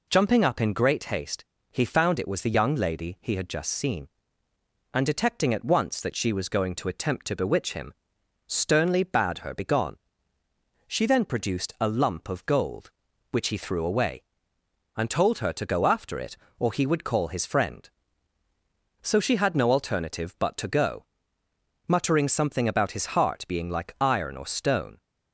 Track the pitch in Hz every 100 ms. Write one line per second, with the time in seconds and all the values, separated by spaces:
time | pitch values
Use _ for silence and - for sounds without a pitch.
0 | _ 190 202 240 156 - 110 101 127 147
1 | - 95 71 - - _ _ - 120 160
2 | 170 170 - 95 117 110 113 151 90 82
3 | 85 - - 95 92 80 - - 139 87
4 | - _ _ _ _ _ _ _ _ 131
5 | 135 147 233 - 139 110 127 165 90 -
6 | - - 117 98 92 104 92 87 92 -
7 | 151 131 - 92 95 175 - 82 65 _
8 | _ _ _ _ _ - - 156 170 180
9 | 185 120 95 85 71 67 95 143 78 50
10 | _ _ _ _ _ _ _ _ _ -
11 | 220 262 202 117 101 92 - - 110 113
12 | 135 80 - 92 - 143 80 55 - _
13 | _ _ _ 120 - 101 - 87 82 107
14 | 104 65 _ _ _ _ _ _ _ -
15 | 110 - 196 233 95 - - 87 117 226
16 | - 65 62 - _ _ 120 - 135 165
17 | - 110 82 90 - 143 92 58 - _
18 | _ _ _ _ _ _ _ _ _ _
19 | - 214 - 226 196 160 120 135 - 98
20 | 82 - 85 _ 87 - 98 147 110 55
21 | _ _ _ _ _ _ _ _ - 175
22 | - 156 143 - 151 - 117 107 101 110
23 | - 180 113 - - 87 87 85 85 -
24 | 135 117 73 67 - - 143 123 53 53
25 | _ _ _